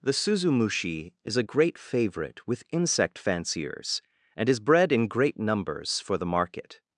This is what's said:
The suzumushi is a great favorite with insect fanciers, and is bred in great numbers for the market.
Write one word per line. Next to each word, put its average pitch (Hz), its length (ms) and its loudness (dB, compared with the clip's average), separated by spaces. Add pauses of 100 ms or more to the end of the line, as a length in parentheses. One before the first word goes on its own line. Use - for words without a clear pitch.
The 135 100 0
suzumushi 113 1000 0 (100)
is 113 140 -2
a 123 60 2
great 147 360 2
favorite 90 680 -4
with 117 240 -4
insect 160 480 0
fanciers, - 800 -4 (360)
and 110 120 0
is 120 120 2
bred 156 320 4
in 117 160 2
great 127 280 0
numbers 98 640 -2
for - 180 -2
the 87 80 -2
market. 87 540 -2 (180)